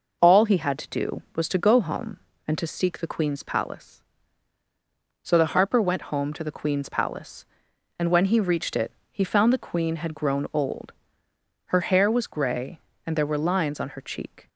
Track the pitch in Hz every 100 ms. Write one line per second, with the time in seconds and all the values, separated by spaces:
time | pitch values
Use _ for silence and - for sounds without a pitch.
0 | _ _ 175 196 214 185 143 139 - -
1 | - 156 - - 165 180 208 247 156 -
2 | - - _ _ - 156 165 - - -
3 | 156 - 151 143 - 117 - - - _
4 | _ _ _ _ _ _ _ _ _ _
5 | _ _ - 170 160 180 196 240 180 180
6 | - 143 143 156 156 - 156 143 139 -
7 | 107 - - - - _ _ _ _ -
8 | 170 175 190 226 180 170 - 120 - _
9 | _ - 190 202 226 254 - 175 165 160
10 | 160 156 147 139 143 151 139 - - _
11 | _ _ _ _ _ _ _ 180 - 185
12 | 202 233 - - 131 123 139 165 _ _
13 | - 156 147 147 160 185 151 147 135 -
14 | - - - - _